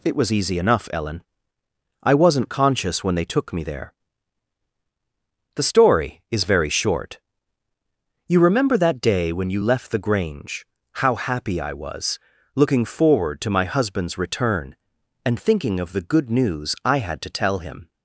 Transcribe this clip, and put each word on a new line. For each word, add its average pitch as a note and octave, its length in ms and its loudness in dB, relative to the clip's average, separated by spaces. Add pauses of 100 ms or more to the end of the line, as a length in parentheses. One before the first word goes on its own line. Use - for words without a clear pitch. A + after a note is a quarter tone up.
"It E3 120 0
was A#2 160 0
easy F#2+ 260 0
enough, G#2 340 0
Ellen; D#2+ 300 -6 (800)
I C#3 140 4
wasn't C#3+ 340 4
conscious C3+ 540 0
when F#2+ 100 0
they E2+ 120 0
took - 280 -4
me E2+ 100 -4
there. D2 300 -10 (1600)
The D3 80 -2
story C3 580 4 (100)
is G#2+ 120 -2
very F2 260 2
short. - 500 -4 (1080)
You F3 120 4
remember A#3 380 4
that E3 260 0
day F2+ 320 2
when F#2 160 -2
you G2+ 140 -2
left A#2+ 280 0
the A2+ 80 -2
Grange, F2 680 -4 (380)
how B2+ 120 2
happy G#2+ 440 -4
I D2 140 -6
was, - 460 -10 (340)
looking C3 320 2
forward G#2 540 0
to G2+ 160 -2
my F#2 80 2
husband's F#2+ 540 -4
return, F2+ 580 -4 (500)
and A#2+ 140 -2
thinking C#3 420 0
of F2 120 -6
the F#2+ 100 -2
good C#3+ 280 0
news G2 540 -2
I C#3 140 0
had E2+ 240 -6
to F2+ 80 -10
tell G2 300 -2
him. E2 280 -12 (180)